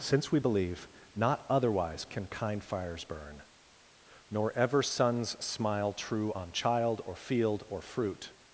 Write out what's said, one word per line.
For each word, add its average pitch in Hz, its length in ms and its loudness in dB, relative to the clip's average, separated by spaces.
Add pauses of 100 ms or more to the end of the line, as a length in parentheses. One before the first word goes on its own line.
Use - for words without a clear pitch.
Since - 300 2
we 156 80 6
believe 101 500 2 (260)
not 117 360 2
otherwise 104 560 2
can - 200 -8
kind 104 380 -4
fires 90 400 -4
burn; 73 400 -12 (880)
Nor 107 240 0
ever 127 300 4
suns 120 600 2
smile 104 480 0
true 107 440 -2
on 90 160 -8
child, 117 540 0
or 90 100 -8
field, 110 540 0
or 95 120 -6
fruit. - 520 -4 (220)